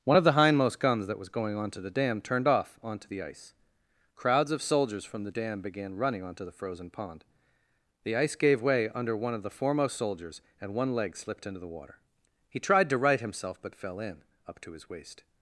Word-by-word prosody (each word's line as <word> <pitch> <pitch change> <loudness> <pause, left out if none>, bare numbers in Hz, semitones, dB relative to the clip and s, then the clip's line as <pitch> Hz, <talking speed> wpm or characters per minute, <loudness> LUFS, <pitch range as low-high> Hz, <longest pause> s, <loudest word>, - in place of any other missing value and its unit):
One - - +7
of 185 - +9
the 165 - +8
hindmost 150 -4 +6
guns 120 -7 +2
that 110 - -5
was 95 - -12
going 105 +1 -4
onto 105 -2 -6
the 95 +1 -9
dam 125 -6 0
turned 125 +6 -1
off 145 - +3
onto 110 -3 -10
the 100 -1 -7
ice. - - -13 0.6
Crowds 140 +4 +3
of 155 -2 -2
soldiers 140 -10 +1
from 105 -2 -9
the 100 - -8
dam 110 -2 -5
began 100 0 -9
running 125 -4 -1
onto 90 +1 -11
the 90 - -12
frozen 90 -2 -10
pond. 85 -8 -11 0.8
The 115 - -2
ice 150 +3 +1
gave 140 -5 +5
way 125 -5 +3
under 120 -2 -2
one 120 +2 -3
of 110 - -6
the 105 - -7
foremost 140 +3 0
soldiers, 85 -6 -6 0.2
and 100 +1 -9
one 130 0 0
leg 105 -8 -3
slipped 105 - -9
into 95 -2 -10
the 90 - -12
water. 80 -4 -14 0.5
He - - -7
tried 195 -4 +5
to 135 - +3
right 140 0 +5
himself 95 -5 -8
but - - -11
fell 95 0 -10
in 95 -10 -9 0.2
up - - -15
to - - -13
his 80 - -17
waist. - - -15
110 Hz, 220 wpm, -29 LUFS, 95-135 Hz, 0.8 s, of